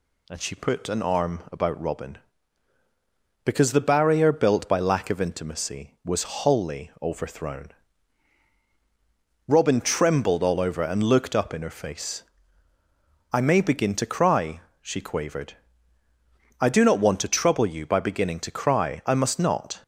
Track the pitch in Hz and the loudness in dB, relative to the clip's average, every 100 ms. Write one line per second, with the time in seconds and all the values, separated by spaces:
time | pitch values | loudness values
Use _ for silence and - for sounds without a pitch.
0 | _ _ _ 90 - - - 123 - 107 | _ _ _ -10 -10 -6 -4 -4 -4 -4
1 | 90 92 87 87 - - 87 65 80 73 | 0 0 0 -6 -12 -2 -2 -2 -6 -6
2 | 71 - _ _ _ _ _ _ _ _ | -10 -16 _ _ _ _ _ _ _ _
3 | _ _ _ _ - - 135 135 120 143 | _ _ _ _ -2 2 4 4 2 2
4 | 156 156 156 151 107 101 - 92 92 95 | 4 4 2 4 2 2 2 0 2 0
5 | - 92 90 - 80 80 - 69 71 _ | -2 -4 -4 -6 -12 -8 -10 -10 -16 _
6 | 87 87 - - 147 131 85 69 76 - | -4 -4 -4 -2 2 2 0 -8 -12 -8
7 | 82 - 82 - 76 67 73 _ _ _ | -8 -6 -10 -8 -10 -10 -16 _ _ _
8 | _ _ _ _ _ _ _ _ _ _ | _ _ _ _ _ _ _ _ _ _
9 | _ _ _ _ - 151 151 127 - - | _ _ _ _ 4 4 6 2 0 2
10 | 170 156 101 87 90 90 92 85 80 98 | 2 4 2 2 2 2 0 -2 -2 0
11 | 107 127 - 113 - 82 82 - 76 76 | 4 4 4 -2 -2 -8 -10 -12 -12 -10
12 | - - _ _ _ _ _ _ _ _ | -10 -12 _ _ _ _ _ _ _ _
13 | _ _ _ 123 131 185 190 139 104 98 | _ _ _ 0 4 2 2 0 0 -2
14 | 113 - 180 143 80 82 _ _ - 196 | -6 0 2 2 -2 -10 _ _ -10 -10
15 | - 82 76 - - - _ _ _ _ | -6 -6 -6 -10 -12 -18 _ _ _ _
16 | _ _ _ _ _ _ 151 202 233 127 | _ _ _ _ _ _ 2 4 4 4
17 | 104 190 - - 170 165 104 80 76 95 | 4 2 -2 0 0 2 0 -2 -2 0
18 | 104 95 92 82 - - - 127 78 - | 0 -2 -4 -4 -10 -4 0 0 -2 -4
19 | - 131 131 - 175 117 - - | -2 0 0 0 -2 -2 -6 -18